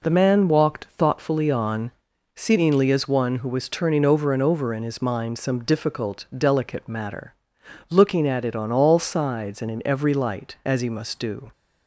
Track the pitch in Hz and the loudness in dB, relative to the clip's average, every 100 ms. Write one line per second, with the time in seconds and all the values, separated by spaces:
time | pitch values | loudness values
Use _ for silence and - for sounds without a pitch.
0 | 165 175 190 202 190 151 151 - - - | 2 4 6 4 4 4 4 0 -20 0
1 | 156 - - 156 151 127 107 110 117 _ | 0 0 -4 -2 0 0 -2 -4 -6 _
2 | _ _ _ - - 220 165 139 131 135 | _ _ _ -10 0 4 4 4 2 0
3 | 135 135 127 127 127 127 - - 170 151 | 0 0 0 -2 -4 -6 -6 -4 0 2
4 | 143 151 147 131 139 165 127 110 113 - | 4 4 2 0 0 0 -2 -4 -6 -4
5 | 127 120 113 117 - 127 117 156 156 - | -2 -2 -4 -6 -4 -4 -2 -2 -2 -4
6 | 107 101 - 131 143 139 120 - - 113 | -8 -8 -14 -2 0 0 -2 -10 -8 -8
7 | 104 - - _ _ _ - - _ 175 | -8 -10 -16 _ _ _ -20 -20 _ 4
8 | 202 175 147 127 117 113 107 123 147 170 | 4 4 0 -2 -4 -4 -2 4 6 4
9 | - 175 143 117 104 104 113 113 - 139 | 2 -2 -2 -4 -6 -6 -6 -4 -4 -2
10 | 147 139 123 98 - - 135 131 120 110 | 0 0 -2 -6 -12 -10 -4 -2 -2 -6
11 | 110 - 117 101 113 _ _ _ | -10 -8 -6 -8 -12 _ _ _